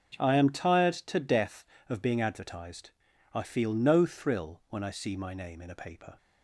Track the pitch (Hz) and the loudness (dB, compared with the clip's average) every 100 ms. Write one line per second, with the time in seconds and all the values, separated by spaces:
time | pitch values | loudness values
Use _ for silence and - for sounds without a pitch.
0 | _ - 135 139 139 139 180 180 175 175 | _ -2 2 6 4 4 2 4 4 0
1 | - 185 131 120 101 - _ - _ 113 | -4 -4 2 2 2 -8 _ -20 _ -2
2 | 123 117 110 - - 87 87 87 - _ | 0 0 0 -4 -12 -12 -12 -16 -20 _
3 | _ _ _ 117 - 127 113 110 127 165 | _ _ _ -8 -4 -2 0 2 6 6
4 | 175 - 151 107 80 90 _ 107 101 - | 4 0 -2 -2 -4 -14 _ -6 -6 -6
5 | 110 95 95 92 87 82 87 87 90 85 | -6 -6 -6 -8 -12 -12 -14 -14 -14 -16
6 | - - _ _ | -20 -20 _ _